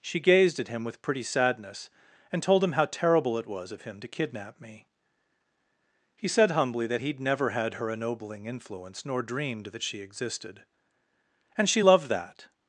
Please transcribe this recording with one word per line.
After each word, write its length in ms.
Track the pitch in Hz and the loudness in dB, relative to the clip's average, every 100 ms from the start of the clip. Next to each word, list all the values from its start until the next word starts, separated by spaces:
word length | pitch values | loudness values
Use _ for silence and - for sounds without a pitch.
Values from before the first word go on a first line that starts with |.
She 180 | - 170 | -4 2
gazed 400 | 180 185 185 147 | 6 6 6 2
at 80 | 107 | -6
him 160 | 117 | -6
with 180 | 117 - | -6 -6
pretty 220 | - 135 | -6 -4
sadness 640 | 110 135 127 123 98 101 - _ _ _ _ | -2 2 2 0 -8 -16 -18 _ _ _ _
and 100 | 180 | -4
told 220 | - 190 | 2 2
him 100 | 190 | 2
how 120 | 143 | 0
terrible 520 | 147 - 170 165 127 113 | -2 0 2 2 2 -4
it 100 | 113 | -4
was 240 | 98 92 | -10 -10
of 120 | 104 | -12
him 160 | 120 101 | -12 -14
to 80 | - | -12
kidnap 520 | - 151 113 101 - | -8 -6 -8 -14 -16
me. 280 | 117 110 _ _ _ _ _ _ _ _ _ _ _ _ _ _ | -20 -20 _ _ _ _ _ _ _ _ _ _ _ _ _ _
He 100 | 196 | 0
said 240 | - 214 | 4 6
humbly 360 | 156 127 117 113 | 4 2 0 0
that 140 | 120 | -2
he'd 220 | 135 135 | -2 -2
never 300 | 131 139 131 | 0 2 2
had 240 | 113 113 | 0 -2
her 160 | - 113 | -2 -6
ennobling 540 | 110 113 113 107 104 | -4 -4 -4 -8 -10
influence 600 | 107 123 - 95 92 95 | -10 -12 -10 -12 -12 -12
nor 180 | 143 127 | -6 -4
dreamed 440 | 117 123 147 110 101 | -4 -4 -4 -6 -10
that 160 | 110 | -8
she 180 | - 104 | -8 -8
existed. 600 | 98 - 120 - 104 98 _ _ _ _ _ _ _ _ _ - | -12 -6 -6 -6 -12 -16 _ _ _ _ _ _ _ _ _ -2
And 120 | 202 | 0
she 140 | 226 | 6
loved 300 | 190 185 139 | 8 8 6
that! 380 | 98 87 - - _ | -4 -4 -16 -20 _